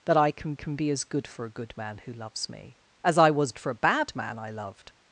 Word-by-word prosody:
that 165 Hz, -2 st, +5 dB
I 150 Hz, -1 st, +6 dB
can 150 Hz, +1 st, -7 dB
can 145 Hz, +1 st, -7 dB
be 150 Hz, 0 st, -1 dB
as 140 Hz, -2 st, 0 dB
good 145 Hz, -2 st, -4 dB
for 120 Hz, -, -10 dB
a 115 Hz, -, -10 dB
good 115 Hz, 0 st, -11 dB
man 105 Hz, -2 st, -9 dB
who 125 Hz, -, -11 dB
loves 110 Hz, -2 st, -6 dB
me, -, -, -17 dB, 0.3 s
as 175 Hz, -2 st, +4 dB
I 160 Hz, -1 st, +10 dB
was 145 Hz, -5 st, +1 dB
for 135 Hz, -, -5 dB
a 125 Hz, -, -4 dB
bad 300 Hz, -, +3 dB
man 120 Hz, -, -6 dB
I 110 Hz, 0 st, -9 dB
loved! 105 Hz, -3 st, -12 dB
135 Hz, 270 wpm, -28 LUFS, 110-150 Hz, 0.3 s, I